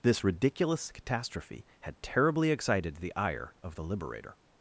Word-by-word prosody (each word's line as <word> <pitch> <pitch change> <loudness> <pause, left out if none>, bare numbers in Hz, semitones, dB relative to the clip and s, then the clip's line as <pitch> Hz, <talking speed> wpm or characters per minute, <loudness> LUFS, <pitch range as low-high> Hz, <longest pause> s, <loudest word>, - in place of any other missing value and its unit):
This 120 -4 +4
ridiculous 135 - +2
catastrophe 120 -1 -5 0.2
had - - -12
terribly 160 0 +4
excited 95 - +1
the 90 0 -7
ire - - -2
of 85 -4 -11
the 80 - -7
Liberator. 85 0 -7
110 Hz, 145 wpm, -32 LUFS, -, 0.2 s, This